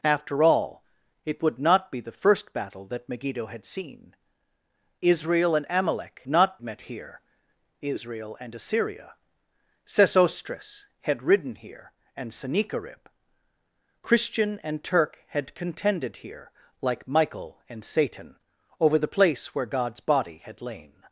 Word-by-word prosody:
After 150 Hz, -1 st, +1 dB
all, 165 Hz, -, +3 dB, 0.4 s
it 150 Hz, +1 st, -6 dB
would 155 Hz, -6 st, 0 dB
not 185 Hz, +6 st, +3 dB
be 125 Hz, -, -6 dB
the 115 Hz, 0 st, -12 dB
first 205 Hz, -, +2 dB
battle 100 Hz, -1 st, -8 dB
that 120 Hz, +4 st, -9 dB
Megiddo 125 Hz, -2 st, -6 dB
had 110 Hz, +2 st, -11 dB
seen. 190 Hz, -7 st, -1 dB, 0.8 s
Israel 170 Hz, 0 st, +3 dB
and 150 Hz, -1 st, -1 dB
Amalek 185 Hz, 0 st, -2 dB
not 190 Hz, +5 st, +3 dB
met 110 Hz, -3 st, -10 dB
here; -, -, -13 dB, 0.6 s
Israel 115 Hz, -6 st, -3 dB
and 120 Hz, -2 st, -13 dB
Assyria; 215 Hz, -, -1 dB, 0.7 s
Sesostris 410 Hz, -, +3 dB
had -, -, -2 dB
ridden 390 Hz, +2 st, +2 dB
here -, -, -19 dB, 0.2 s
and 120 Hz, -4 st, -7 dB
Sennacherib. 210 Hz, -, -3 dB, 0.9 s
Christian 225 Hz, -3 st, +2 dB
and 155 Hz, -1 st, -6 dB
Turk 170 Hz, -4 st, +1 dB
had 145 Hz, -2 st, -5 dB
contended 175 Hz, -, -3 dB
here, -, -, -15 dB, 0.3 s
like 125 Hz, -1 st, -3 dB
Michael 155 Hz, +2 st, -1 dB
and 110 Hz, -3 st, -8 dB
Satan, 150 Hz, 0 st, +1 dB, 0.4 s
over 155 Hz, -1 st, +5 dB
the 150 Hz, 0 st, -2 dB
place 180 Hz, -10 st, +2 dB
where 130 Hz, -, -2 dB
God's 120 Hz, 0 st, -3 dB
Body 130 Hz, -, 0 dB
had 110 Hz, +8 st, -17 dB
lain. 90 Hz, -12 st, -13 dB
150 Hz, 130 wpm, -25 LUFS, 120-185 Hz, 0.9 s, over